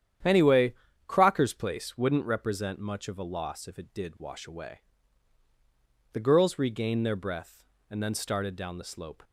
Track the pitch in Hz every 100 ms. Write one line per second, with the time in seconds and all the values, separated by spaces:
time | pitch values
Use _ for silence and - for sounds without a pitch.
0 | _ _ 180 190 147 131 123 - _ _
1 | - - 185 - 127 - 104 82 - -
2 | 127 143 117 110 113 101 101 95 104 101
3 | - 95 87 87 78 - - 87 87 -
4 | 87 78 73 69 - 82 73 - _ _
5 | _ _ _ _ _ _ _ _ _ _
6 | _ 117 117 160 180 - 131 113 113 117
7 | 113 101 98 85 - _ _ _ _ 104
8 | 107 107 - 101 98 92 90 87 - -
9 | 80 73 _